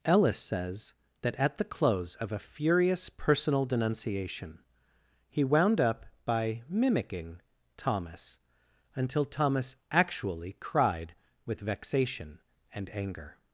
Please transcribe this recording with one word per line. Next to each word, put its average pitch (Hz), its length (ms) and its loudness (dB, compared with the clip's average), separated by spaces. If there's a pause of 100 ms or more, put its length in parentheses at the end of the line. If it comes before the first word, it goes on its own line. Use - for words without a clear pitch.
Ellis 165 340 6
says, 92 540 -4 (280)
that, 120 140 -2
at 139 220 0
the 214 60 -2
close 98 520 0
of 101 160 -6
a 104 80 -4
furious 175 680 0
personal 139 560 2
denunciation, 110 920 -2 (720)
he 147 140 0
wound 170 360 4
up 117 260 2 (200)
by 113 440 0
"mimicking" 117 720 -2 (340)
Thomas, 87 640 -4 (560)
until 131 300 0
Thomas 139 500 -2 (160)
actually 98 680 -2
cried 85 540 0 (320)
with 113 140 -6
vexation 104 800 -4 (340)
and 98 200 -8
anger. 87 460 -8 (140)